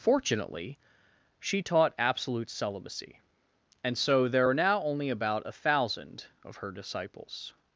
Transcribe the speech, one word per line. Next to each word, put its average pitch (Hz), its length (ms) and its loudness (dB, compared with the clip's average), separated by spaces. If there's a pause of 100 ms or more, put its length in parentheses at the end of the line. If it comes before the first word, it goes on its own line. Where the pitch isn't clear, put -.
Fortunately 113 760 0 (600)
she - 220 -2
taught 160 380 4
absolute 120 500 0
celibacy, - 720 -6 (640)
and 127 140 -2
so 131 320 4
there 127 200 4
are 127 80 4
now 190 280 2
only 143 260 -2
about 107 380 -2
a - 60 -8
thousand 131 720 -2 (200)
of 98 120 -16
her 101 140 -8
disciples. - 840 -10 (200)